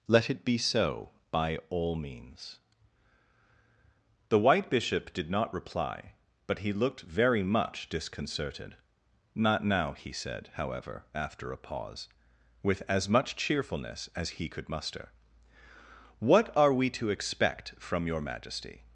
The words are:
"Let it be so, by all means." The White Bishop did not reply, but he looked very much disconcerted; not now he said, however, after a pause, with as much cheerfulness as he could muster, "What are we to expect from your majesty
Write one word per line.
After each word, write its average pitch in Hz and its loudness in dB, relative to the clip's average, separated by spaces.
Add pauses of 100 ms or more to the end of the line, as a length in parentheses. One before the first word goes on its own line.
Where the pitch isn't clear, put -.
"Let 110 6
it 131 -4
be 123 2
so, 76 0 (200)
by 80 0 (120)
all 85 0
means." 65 -10 (1700)
The 107 8
White 151 6
Bishop 107 0
did 80 -4
not 101 0
reply, 73 -6 (340)
but - -2
he 101 -2
looked 113 -2
very 104 2
much 101 -2
disconcerted; - -8 (600)
not 107 4
now 90 2
he - -12
said, - -8
however, 64 -6
after 73 -6
a 65 -8
pause, 55 -10 (540)
with 98 2
as 98 2
much 123 4
cheerfulness 78 -4
as 85 -4
he 82 -6
could - -10
muster, - -8 (1080)
"What 185 6
are 147 6
we 127 2
to 117 -4
expect - 0
from 85 -2
your 80 -2
majesty - -10 (120)